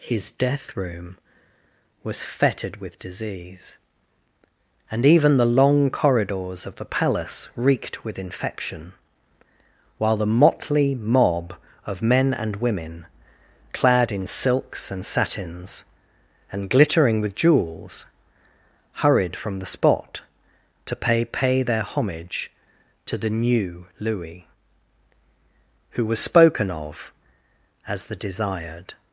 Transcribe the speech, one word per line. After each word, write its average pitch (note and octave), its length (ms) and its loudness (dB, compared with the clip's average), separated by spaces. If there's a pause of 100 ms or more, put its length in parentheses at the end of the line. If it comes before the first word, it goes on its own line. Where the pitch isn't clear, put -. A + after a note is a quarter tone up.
His A2 280 -4
death C3 440 -4
room F2 440 -8 (840)
was A2 200 -6
fetid - 540 -2
with G2 220 -12
disease, F#2+ 760 -10 (1120)
and A#2 160 -2
even D3 320 8
the B2 80 6
long C#3 460 4
corridors G2 760 0
of F#2+ 120 -10
the G#2+ 120 -10
palace G#2+ 680 -2
reeked - 480 0
with G#2+ 140 -8
infection, F2+ 760 -8 (1040)
while A2 180 2
the G#2 100 0
motley C#3 720 2
mob G#2+ 580 2 (320)
of F#2+ 160 -6
men B2+ 320 4
and G#2+ 240 -4
women, E2+ 500 -4 (680)
clad B2 400 4
in F#2+ 120 -4
silks - 640 -4
and F#2 160 -6
satins F#2 760 -6 (680)
and G2 180 -4
glittering B2+ 500 4
with G#2 140 -4
jewels, F#2+ 720 -2 (960)
hurried G#2+ 320 2
from G2 240 -6
the F#2 80 -6
spot - 540 0 (640)
to - 100 -6
pay A#2 300 0
pay C3 360 0
their A2+ 220 -2
homage F2+ 680 -6 (520)
to - 120 -4
the G#2+ 120 -2
new G#2+ 580 0 (120)
Louis, F#2 480 -6 (1400)
who A2+ 160 -2
was A2+ 140 0
spoken D#3+ 500 6
of D2+ 420 -10 (720)
as G#2 200 -6
"the G#2 120 -8
Desired." F#2 760 -6 (180)